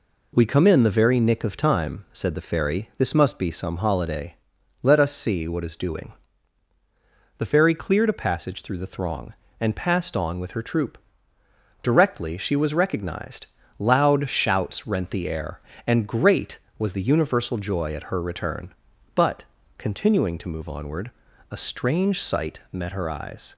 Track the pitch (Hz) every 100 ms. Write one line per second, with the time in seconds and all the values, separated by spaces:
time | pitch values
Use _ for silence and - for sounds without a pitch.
0 | _ _ _ 123 113 143 190 165 113 104
1 | 113 127 113 113 107 - 151 104 78 69
2 | - - 90 80 - 82 73 82 110 _
3 | 131 156 143 - 90 - 85 87 107 95
4 | 82 76 73 _ _ _ _ _ 131 151
5 | 139 - - 92 80 85 85 - 90 85
6 | - - _ _ _ _ _ _ _ _
7 | _ _ _ _ 104 147 160 160 - 196
8 | 220 - 95 87 - 92 - 90 92 -
9 | 87 73 58 - _ _ 110 - 175 180
10 | - 104 82 87 90 117 - 160 135 -
11 | _ _ _ _ _ _ _ _ 123 123
12 | 196 - 80 87 - 143 147 151 190 110
13 | 98 - - - - _ _ _ 104 127
14 | 147 143 139 - - 95 90 - - 95
15 | 90 98 85 80 78 - _ - - 120
16 | 104 113 180 165 - - _ _ 107 98
17 | 98 156 147 123 - 113 101 90 78 76
18 | - 92 87 85 85 76 87 _ _ _
19 | _ - 160 - - _ _ - 117 98
20 | 214 208 98 82 90 80 80 73 73 78
21 | 123 _ _ _ _ 110 - - 123 165
22 | 190 190 - 80 78 - _ 92 87 95
23 | 82 76 - - -